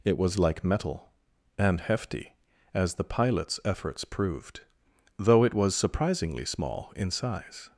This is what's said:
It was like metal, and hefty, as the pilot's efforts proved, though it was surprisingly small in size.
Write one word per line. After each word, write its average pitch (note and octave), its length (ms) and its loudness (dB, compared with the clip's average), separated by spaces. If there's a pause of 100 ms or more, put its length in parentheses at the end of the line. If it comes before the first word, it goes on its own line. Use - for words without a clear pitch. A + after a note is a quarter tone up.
It F#2 140 2
was F#2 220 2
like E2 240 2
metal, F2+ 480 -2 (460)
and F#2 220 4
hefty, - 560 -4 (380)
as F#2 220 0
the - 80 -4
pilot's A#2 640 0
efforts - 400 -4
proved, E2+ 560 -6 (560)
though A2+ 260 6
it A#2+ 100 4
was G2+ 220 2
surprisingly F#2 720 -2
small - 500 -6
in F#2 160 -4
size. - 560 -8 (100)